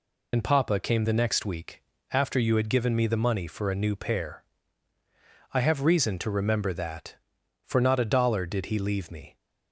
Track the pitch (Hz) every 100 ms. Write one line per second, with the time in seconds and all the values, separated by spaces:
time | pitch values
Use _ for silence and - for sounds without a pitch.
0 | _ _ _ 120 - 143 123 101 - 117
1 | 110 110 120 - 107 82 - - _ _
2 | _ 131 139 131 113 110 107 127 120 117
3 | 113 110 120 110 82 - 101 98 107 101
4 | - 104 78 - _ _ _ _ _ _
5 | _ _ _ - _ 131 131 147 143 170
6 | 113 92 110 101 101 110 98 87 82 80
7 | - - _ _ _ _ _ 131 127 127
8 | 113 131 123 104 87 98 92 107 98 101
9 | 87 78 67 _ _ _ _